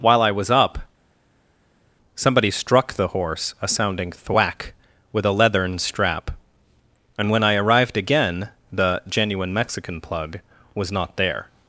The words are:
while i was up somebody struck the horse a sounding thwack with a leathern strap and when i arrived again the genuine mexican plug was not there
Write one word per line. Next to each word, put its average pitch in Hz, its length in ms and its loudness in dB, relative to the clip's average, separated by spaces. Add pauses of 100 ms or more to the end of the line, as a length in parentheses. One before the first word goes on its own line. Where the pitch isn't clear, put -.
while 117 220 6
i 107 80 4
was 98 180 -2
up 123 300 2 (1400)
somebody 123 340 2
struck - 460 2
the 92 140 0
horse 85 520 -6
a 101 80 -4
sounding 92 420 -2
thwack - 640 -2 (400)
with 104 140 0
a 101 60 4
leathern 98 440 2
strap 85 540 -4 (880)
and 104 100 0
when 110 140 4
i 104 140 4
arrived 113 420 2
again 101 500 -2 (240)
the 92 340 0
genuine 95 460 -2
mexican 95 480 -4
plug 80 380 -8 (340)
was 95 180 -6
not 92 260 -4
there 80 320 -2 (200)